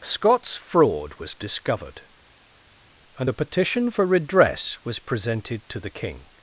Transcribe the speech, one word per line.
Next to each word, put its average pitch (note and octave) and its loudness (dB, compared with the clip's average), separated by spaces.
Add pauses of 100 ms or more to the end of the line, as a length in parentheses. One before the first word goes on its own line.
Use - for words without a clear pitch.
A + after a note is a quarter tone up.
Scott's - 0
fraud D#2+ 2
was - -12
discovered, - -6 (1200)
and B2+ 0
a A#2+ -2
petition G#3 -2
for G#3 0
redress F3+ 2
was A#2+ -6
presented A2+ -4
to - -10
the G2+ -10
King. D2+ -10 (180)